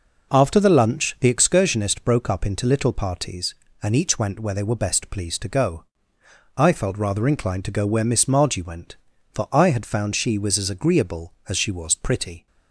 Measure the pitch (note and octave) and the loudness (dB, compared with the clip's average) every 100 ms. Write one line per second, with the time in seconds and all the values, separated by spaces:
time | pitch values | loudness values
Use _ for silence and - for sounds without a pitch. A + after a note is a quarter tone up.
0 | _ _ _ C3+ C#3 G#3 G3 D#3 A2 - | _ _ _ 4 6 4 6 6 4 0
1 | - - B2 B2 - F3 F#3+ A2+ G2+ - | -6 0 0 2 2 4 2 0 -2 -2
2 | - A#2+ - G2 G#2 F#2+ B2 C#3 B2+ - | 0 0 0 -2 -2 -2 0 2 0 0
3 | G2 E2 - F2+ - - _ _ G#2 A#2+ | -4 -4 -10 -8 -10 -10 _ _ 0 0
4 | F#3 - G#2 F#2+ G#2+ G2 G2+ A#2 F#2+ - | 0 -2 -2 -4 -6 -4 -2 -2 -2 -2
5 | - G2+ E2+ - F#2+ C3+ A2+ D#2+ _ _ | -4 -8 -8 -8 -4 -2 -2 -4 _ _
6 | _ _ _ - _ - D#3+ - G2+ F#2+ | _ _ _ -20 _ 2 2 2 -4 -2
7 | G#2 G2+ B2 D3+ G2 F#2 - - G#2 A2+ | -2 0 0 0 -2 -4 -4 -2 0 0
8 | A2 A#2 - C3+ D3 - F2 E2+ - - | 0 0 2 4 2 0 -8 -12 -16 -20
9 | _ _ _ - - C3+ F#3 A#2 - A2 | _ _ _ -8 0 4 4 2 -2 -2
10 | G#2 G2+ B2 G#2 G2+ G2 F#2+ G2 D#3 F3+ | -2 -2 -2 -2 0 -2 -2 -2 0 2
11 | F#2 E2+ E2+ _ - F#2+ - F2+ D#2+ - | 0 -6 -10 _ -6 -4 -4 -6 -4 -2
12 | - B2 - E2+ _ _ _ | 0 -2 -4 -12 _ _ _